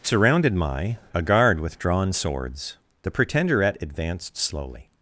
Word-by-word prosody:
Surrounded 125 - +4
my 90 +6 -3 0.2
a 85 - -1
guard 100 +1 +5
with 80 +1 -7
drawn 95 +2 0
swords 70 -6 -5 0.2
the - - -5
Pretenderette 145 - +1
advanced 80 +4 -7
slowly. 65 -4 -5
90 Hz, 130 wpm, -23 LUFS, 75-110 Hz, 0.2 s, guard